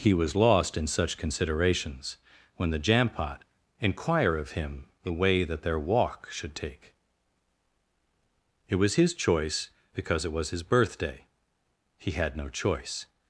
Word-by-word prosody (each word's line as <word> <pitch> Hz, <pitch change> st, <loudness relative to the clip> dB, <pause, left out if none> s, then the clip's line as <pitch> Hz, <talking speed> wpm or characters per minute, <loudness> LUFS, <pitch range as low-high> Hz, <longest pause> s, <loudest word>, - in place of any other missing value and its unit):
He 105 Hz, -4 st, +5 dB
was 80 Hz, -4 st, +1 dB
lost -, -, +5 dB
in 80 Hz, -2 st, -2 dB
such -, -, 0 dB
considerations 80 Hz, -4 st, -1 dB, 0.4 s
when 85 Hz, -3 st, -1 dB
the 80 Hz, -, -2 dB
Jampot 115 Hz, +8 st, +2 dB, 0.4 s
inquire 150 Hz, -, +2 dB
of 75 Hz, -3 st, -6 dB
him 70 Hz, -3 st, -7 dB, 0.2 s
the 90 Hz, -, -3 dB
way 90 Hz, +1 st, +4 dB
that 80 Hz, -3 st, -5 dB
their 80 Hz, -1 st, -1 dB
walk 75 Hz, -, 0 dB
should -, -, -8 dB
take -, -, -10 dB, 1.7 s
it 95 Hz, -, 0 dB
was 100 Hz, +2 st, +3 dB
his 170 Hz, +1 st, +5 dB
choice 80 Hz, -, 0 dB, 0.2 s
because -, -, -2 dB
it -, -, -4 dB
was 80 Hz, -1 st, -2 dB
his 85 Hz, -2 st, -6 dB
Birthday. 120 Hz, +6 st, +1 dB, 0.7 s
He -, -, -5 dB
had 70 Hz, -, -2 dB
no 70 Hz, -2 st, -8 dB
choice. -, -, -3 dB
85 Hz, 145 wpm, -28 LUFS, 75-95 Hz, 1.7 s, He